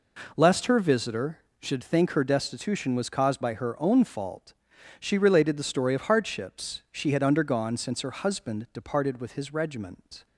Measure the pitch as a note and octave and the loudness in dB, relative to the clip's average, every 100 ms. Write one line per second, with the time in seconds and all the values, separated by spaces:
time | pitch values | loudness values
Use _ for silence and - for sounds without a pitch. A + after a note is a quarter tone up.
0 | _ - - - D#3+ F#3 - B3 F3 B2 | _ -20 -12 4 4 4 2 2 4 2
1 | B2 A2+ C#3+ E3 _ _ - C3+ - E3 | 0 -4 -6 -8 _ _ -6 -6 0 2
2 | F3 D#3 C3 C#3 - B2 - G#3 C3+ B2 | 2 2 2 0 0 -8 -4 -4 -2 -2
3 | A#2+ - C3+ C3 A#2+ A2 B2 - E3+ C4 | -2 0 0 0 -4 -4 -6 -2 2 4
4 | A3+ - F#2+ - - _ _ _ - - | 4 -2 -8 -10 -18 _ _ _ -20 -14
5 | - G3+ G3+ F3+ D3+ D3 C#3+ - B2+ C3+ | -2 4 6 6 4 0 -4 -2 0 0
6 | - A3 - - F#2+ - - - _ - | 2 2 2 -8 -10 -10 -12 -12 _ -4
7 | D#3 C#3 C#3 D3 D3+ A#2+ A2 A#2 - A#2+ | 0 2 4 2 2 0 0 -4 -4 -6
8 | C3+ - G3 G3 - G#2+ A#2 - - D3 | -6 -4 -4 -4 -6 -8 -10 -14 -4 -2
9 | C#3 B2 B2 - C#3 D3+ D#3+ B2+ F2+ F2+ | -2 -4 -10 -8 -6 -4 -4 -6 -10 -12
10 | _ - _ | _ -20 _